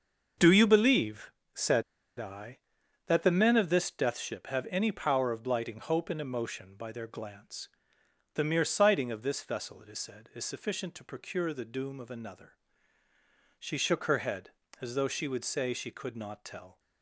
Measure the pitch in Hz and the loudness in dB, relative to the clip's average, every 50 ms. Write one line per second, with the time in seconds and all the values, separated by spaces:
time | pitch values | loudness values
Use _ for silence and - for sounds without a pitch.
0 | _ _ _ _ _ _ _ _ 170 165 185 202 226 208 214 208 220 262 269 185 | _ _ _ _ _ _ _ _ 8 8 10 10 8 8 8 6 8 6 4 4
1 | 117 107 107 104 - - _ _ _ _ _ - - - 143 117 113 _ _ _ | 2 -2 -6 -12 -16 -20 _ _ _ _ _ -8 2 4 4 4 4 _ _ _
2 | _ _ _ - 110 98 98 101 104 117 131 _ _ _ _ _ _ _ _ _ | _ _ _ -10 -10 -8 -8 -10 -12 -12 -14 _ _ _ _ _ _ _ _ _
3 | _ - 165 170 - 185 170 185 214 233 240 240 196 156 170 180 - - _ - | _ 0 0 4 4 4 4 6 4 4 4 4 2 2 2 0 0 -2 _ 0
4 | 139 123 - - - - 113 92 - - 135 131 - - 180 185 214 220 - - | 0 0 0 -2 -8 -8 -10 -10 -8 -4 -4 -4 -4 -2 -2 0 0 0 -2 -2
5 | - 151 139 131 131 123 117 110 113 127 123 117 117 120 107 110 - - 160 165 | 0 0 2 2 2 0 -2 -4 -2 -2 0 0 -2 -4 -8 -10 -4 -2 -2 -2
6 | 165 - 170 156 147 131 127 120 117 110 - - 95 95 95 101 113 113 113 120 | -2 -4 -6 -6 -6 -4 -4 -4 -4 -4 -6 -12 -14 -18 -14 -12 -10 -10 -8 -8
7 | 113 110 - 117 107 104 101 98 80 _ - - - _ _ _ _ _ _ _ | -10 -8 -8 -10 -10 -10 -12 -16 -18 _ -14 -14 -14 _ _ _ _ _ _ _
8 | _ _ _ _ _ _ _ - 147 151 160 165 156 - - - 202 208 208 151 | _ _ _ _ _ _ _ -4 -2 0 2 0 0 0 4 6 6 6 6 4
9 | 127 120 117 107 113 135 143 - - - 117 107 - - - 98 104 107 107 - | 0 -4 -6 -4 -4 -4 -4 -4 -6 -6 -6 -6 -6 -10 -14 -18 -18 -14 -12 -12
10 | - - 101 104 110 - _ 120 - - - - - 214 190 - - 175 - - | -12 -12 -14 -20 -20 -16 _ -10 -8 -8 -10 -6 -6 -6 -4 -4 -8 -10 -10 -14
11 | - - 139 127 - - - 180 175 165 151 131 117 113 117 131 135 139 135 135 | -14 -12 -14 -12 -12 -6 -4 -2 -2 -2 -4 -6 -8 -6 -6 -6 -6 -6 -8 -10
12 | 120 113 127 117 113 104 92 _ - - _ _ _ _ _ _ _ _ _ _ | -12 -10 -10 -10 -10 -12 -12 _ -20 -20 _ _ _ _ _ _ _ _ _ _
13 | _ _ _ _ _ _ _ _ _ _ _ _ - - 160 139 - - 175 156 | _ _ _ _ _ _ _ _ _ _ _ _ -10 -8 -4 -4 0 0 0 0
14 | - - 147 117 104 127 104 95 - - _ _ _ _ - _ 131 120 120 139 | 2 0 0 2 2 -4 -4 -4 -8 -16 _ _ _ _ -14 _ -10 -4 0 0
15 | 135 131 - - 165 139 131 123 - - - 147 131 123 120 - - 123 - - | 0 0 -2 -4 -4 -4 -4 -4 -4 -4 -4 -2 -2 -2 -4 -4 -6 -10 -12 -8
16 | - 127 113 117 107 104 107 _ _ - - - 90 92 _ _ _ _ _ _ | -10 -8 -8 -8 -10 -10 -10 _ _ -16 -14 -14 -16 -18 _ _ _ _ _ _